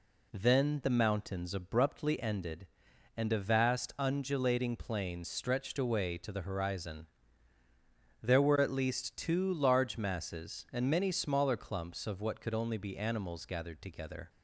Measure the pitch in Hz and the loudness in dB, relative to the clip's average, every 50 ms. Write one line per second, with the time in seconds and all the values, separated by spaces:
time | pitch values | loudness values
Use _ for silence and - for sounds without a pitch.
0 | _ _ _ _ _ _ - 98 95 120 127 135 143 147 151 143 - 135 123 120 | _ _ _ _ _ _ -10 2 4 6 6 6 4 2 0 0 2 2 4 6
1 | 113 110 107 107 - - 101 87 87 85 95 95 90 - - 117 131 143 - - | 6 4 4 2 0 -4 -4 -4 -4 -4 -4 -6 -4 2 4 4 4 4 2 -2
2 | - 151 156 - - 113 104 98 85 82 80 80 95 _ _ _ _ _ _ _ | -2 -2 0 0 0 -2 -2 -2 -2 -4 -6 -6 -10 _ _ _ _ _ _ _
3 | _ _ _ - 113 107 110 104 95 98 113 110 117 120 123 123 - - - - | _ _ _ -4 0 0 0 0 2 4 4 4 6 4 2 0 -4 -10 -6 -2
4 | 139 135 139 143 131 - 143 135 127 127 123 123 123 120 120 - - - 117 107 | -2 0 0 -2 -2 -2 -2 0 2 2 2 2 0 -2 -4 -6 -4 -4 -2 -2
5 | 95 90 87 87 85 - - - - 123 127 135 - - - - 131 123 117 107 | 0 -2 -4 -6 -6 -8 -8 -6 -2 -2 -2 -2 -2 -4 -2 -2 0 2 2 2
6 | 95 90 87 85 - - 92 95 82 95 95 98 95 98 98 90 82 82 78 78 | 2 0 -2 -4 -6 -6 -6 -4 -4 -2 -2 0 0 0 -2 -4 -6 -8 -10 -10
7 | 80 _ _ _ _ _ _ _ _ _ _ _ _ _ _ _ _ _ _ _ | -12 _ _ _ _ _ _ _ _ _ _ _ _ _ _ _ _ _ _ _
8 | _ _ _ _ - 107 127 135 143 147 147 139 143 - 127 135 131 127 123 - | _ _ _ _ 4 6 6 6 6 6 4 4 2 2 0 0 0 0 -2 -4
9 | - - _ - - - 165 180 190 190 185 156 143 131 127 131 131 117 - - | -8 -8 _ -6 -2 0 0 0 2 0 0 2 4 4 4 4 2 0 -2 -2
10 | 104 98 92 90 - - - 82 85 - - - - - - 123 123 135 151 175 | -2 -2 -2 -2 -4 -6 -8 -8 -8 -8 -12 -14 -14 -8 -4 -2 0 2 2 2
11 | 196 190 165 - - - 139 139 143 139 123 107 - - 107 90 85 87 - - | 0 0 -2 -2 -2 0 0 2 2 2 0 -2 -4 -6 -4 -4 -4 -6 -8 -8
12 | - 110 101 92 104 110 - - - 113 110 110 117 117 113 104 101 98 98 - | -6 -6 -6 -4 -4 -4 -4 -4 -4 -4 -2 -2 -2 -2 -4 -4 -4 -6 -6 -4
13 | 104 113 117 110 98 90 85 82 - - 92 85 80 82 80 - - 92 - - | -4 -2 -2 -2 -4 -4 -6 -8 -6 -6 -6 -6 -6 -6 -10 -10 -12 -12 -8 -8
14 | 80 78 82 82 82 - _ _ | -10 -8 -8 -10 -12 -14 _ _